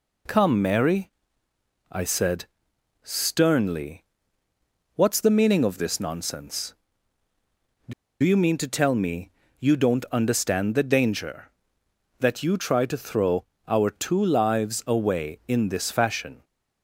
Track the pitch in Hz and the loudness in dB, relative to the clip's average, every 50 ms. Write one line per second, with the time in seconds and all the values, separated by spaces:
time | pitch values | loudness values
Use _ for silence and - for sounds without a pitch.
0 | _ _ _ _ _ - - 214 202 175 120 101 98 95 98 113 123 156 185 196 | _ _ _ _ _ -2 2 2 4 4 2 2 2 2 2 2 2 2 0 -2
1 | 185 _ _ _ _ _ _ _ _ _ _ _ _ _ _ _ _ _ - 92 | -4 _ _ _ _ _ _ _ _ _ _ _ _ _ _ _ _ _ -8 -6
2 | 90 - - - 98 90 87 87 - _ _ _ _ _ _ _ _ _ _ _ | -6 -4 -2 -2 0 0 -2 -4 -8 _ _ _ _ _ _ _ _ _ _ _
3 | _ - - - - - - - 160 165 160 131 107 92 85 78 71 73 87 - | _ -10 -8 -4 -4 -4 0 2 2 4 4 2 0 -2 -4 -6 -8 -10 -14 -18
4 | _ _ _ _ _ _ _ _ _ _ _ _ _ _ _ _ _ _ _ - | _ _ _ _ _ _ _ _ _ _ _ _ _ _ _ _ _ _ _ 0
5 | 180 208 - - - 220 214 214 220 220 208 170 127 101 87 - 85 80 - - | 0 2 2 2 2 4 4 4 4 4 4 4 2 0 0 -2 -4 -4 -4 -4
6 | 95 80 82 85 82 - - 76 73 71 - - - - _ _ _ _ _ _ | -6 -6 -6 -6 -8 -8 -10 -10 -14 -12 -10 -10 -10 -10 _ _ _ _ _ _
7 | _ _ _ _ _ _ _ _ _ _ _ _ _ _ _ _ _ - - _ | _ _ _ _ _ _ _ _ _ _ _ _ _ _ _ _ _ -20 -20 _
8 | _ _ _ _ 135 175 196 196 180 165 165 151 - 131 - - 147 139 131 110 | _ _ _ _ 2 4 4 4 4 2 2 0 -4 -6 -2 0 2 2 2 2
9 | 95 87 85 85 95 - _ _ _ _ _ _ 127 139 151 135 135 123 123 131 | 0 0 -2 -6 -8 -12 _ _ _ _ _ _ 2 2 2 4 4 2 2 0
10 | - - - 120 113 110 117 - - - 95 92 98 104 110 139 143 131 135 135 | -2 -2 -2 0 0 0 0 -2 0 0 0 0 0 0 0 0 0 2 2 2
11 | 127 113 104 - 90 78 - - - _ _ _ _ _ _ _ _ _ _ _ | 2 0 -2 -4 -8 -10 -12 -14 -20 _ _ _ _ _ _ _ _ _ _ _
12 | _ _ _ _ 131 123 120 - - 160 196 190 - - 139 123 127 123 156 135 | _ _ _ _ -2 -2 0 0 -2 -2 -2 -2 -2 0 0 0 0 -2 -4 -10
13 | - - - 113 98 90 90 90 _ _ _ _ _ - 113 110 104 104 - _ | -10 -4 -2 0 2 2 0 -2 _ _ _ _ _ -2 0 2 2 0 -2 _
14 | - - 175 190 208 190 151 120 110 110 110 110 110 107 113 - - - 117 117 | -4 -2 0 0 2 2 2 2 2 2 2 0 -2 -2 -6 -8 -2 -2 -2 0
15 | 107 104 92 85 78 76 80 _ _ - 123 120 110 95 95 90 - - - - | 2 0 0 0 -4 -6 -10 _ _ -2 0 0 0 0 -2 -4 -4 -2 0 0
16 | 117 110 - - - 73 65 78 _ _ _ _ _ _ _ _ | 0 0 0 -6 -10 -12 -18 -20 _ _ _ _ _ _ _ _